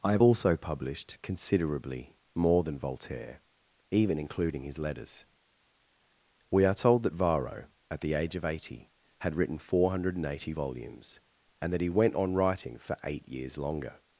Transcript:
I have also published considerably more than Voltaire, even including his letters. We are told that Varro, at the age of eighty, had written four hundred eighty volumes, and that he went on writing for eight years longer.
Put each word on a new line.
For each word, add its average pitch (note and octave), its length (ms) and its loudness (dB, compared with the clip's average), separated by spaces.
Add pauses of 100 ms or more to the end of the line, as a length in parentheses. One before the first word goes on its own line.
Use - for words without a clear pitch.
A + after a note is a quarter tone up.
I G2+ 100 4
have G#2 100 6
also A2+ 340 6
published C#2 680 -6
considerably D2 920 -2 (180)
more E2+ 300 4
than D2+ 160 -6
Voltaire, B1+ 600 -8 (500)
even G2 260 4
including D2+ 460 -2
his C#2 160 -10
letters. C#2+ 460 -6 (1200)
We F#2+ 160 6
are F#2+ 100 4
told A#2+ 280 4
that F2+ 120 -2
Varro, C#2+ 500 0 (260)
at D#2 80 -6
the D2+ 140 -2
age D#2+ 240 -2
of E2 80 -6
eighty, D#2+ 460 -8 (280)
had D#2+ 160 -4
written D#2+ 240 0
four F#2 320 4
hundred F2+ 340 -2
eighty D2 280 -6
volumes, B1 720 -8 (400)
and F2 100 -2
that F2 80 -2
he F2 80 0
went G#2 260 4
on F#2 200 0
writing F#2+ 440 0
for - 280 -6
eight D2 240 -6
years C2 280 -8
longer. D2 420 -6 (200)